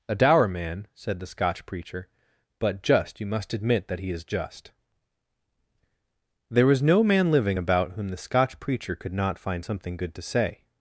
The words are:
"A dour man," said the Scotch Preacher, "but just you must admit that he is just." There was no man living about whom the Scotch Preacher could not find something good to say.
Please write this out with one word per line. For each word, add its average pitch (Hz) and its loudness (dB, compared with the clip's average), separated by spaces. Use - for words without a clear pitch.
"A 110 0
dour 135 4
man," 90 -6
said 95 -8
the 90 -10
Scotch - -4
Preacher, 92 -10
"but 98 -2
just - 0
you 107 -6
must 104 -6
admit 110 -2
that 92 -6
he 95 -6
is 85 -6
just." - -8
There 120 6
was 135 4
no 170 6
man 190 4
living 101 2
about 90 0
whom 101 -6
the 92 -6
Scotch - 0
Preacher 120 -6
could 90 -8
not 98 -2
find 87 -6
something 92 -6
good 85 -6
to 90 -12
say. - -4